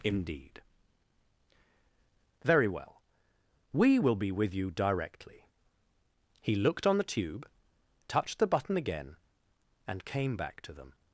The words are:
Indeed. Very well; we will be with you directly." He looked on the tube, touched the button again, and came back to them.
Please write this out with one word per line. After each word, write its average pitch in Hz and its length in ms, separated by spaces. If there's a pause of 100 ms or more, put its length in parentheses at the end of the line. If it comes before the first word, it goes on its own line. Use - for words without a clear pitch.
Indeed. 85 580 (1800)
Very 143 240
well; - 340 (720)
we 254 280
will 127 180
be 98 160
with 98 220
you 95 180
directly." - 800 (920)
He 110 160
looked 101 320
on 196 100
the 196 140
tube, 87 340 (600)
touched - 300
the 214 100
button 185 300
again, 80 400 (680)
and 95 200
came 135 320
back 78 240
to - 120
them. 67 200 (200)